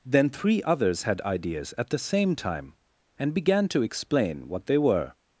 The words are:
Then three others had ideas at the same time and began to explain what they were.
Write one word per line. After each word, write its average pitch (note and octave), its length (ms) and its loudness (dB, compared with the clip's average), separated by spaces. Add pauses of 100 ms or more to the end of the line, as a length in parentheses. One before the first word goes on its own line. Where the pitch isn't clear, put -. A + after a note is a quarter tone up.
Then C#3 240 4
three G#3 340 0
others A#2+ 400 2
had G2+ 180 0
ideas F2 560 -4
at A#2 120 -4
the C#3+ 100 -2
same G3 360 0
time D2+ 380 -6 (460)
and C#3+ 140 -2
began F#3+ 360 2
to C#3 140 0
explain F2 640 -2
what F2+ 180 -8
they C#3 120 2
were. F#2+ 360 2 (280)